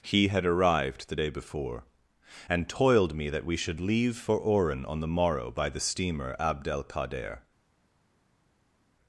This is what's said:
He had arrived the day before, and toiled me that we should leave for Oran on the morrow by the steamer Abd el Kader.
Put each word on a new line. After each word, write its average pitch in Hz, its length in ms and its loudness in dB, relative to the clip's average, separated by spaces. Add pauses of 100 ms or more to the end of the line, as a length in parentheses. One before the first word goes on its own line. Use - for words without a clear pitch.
He 101 280 4
had 95 160 2
arrived 85 640 2
the 80 60 -6
day 78 160 -2
before, 65 560 -8 (640)
and 87 200 0
toiled 107 480 4
me 76 140 -4
that 73 160 -4
we 85 100 0
should 80 240 -4
leave 113 380 0
for 107 200 0
Oran 85 480 2
on 78 160 -4
the 80 60 -2
morrow 80 440 0
by 73 180 -2
the 71 100 -8
steamer 73 600 -4
Abd 76 280 -2
el 71 160 -4
Kader. 64 640 -8 (1600)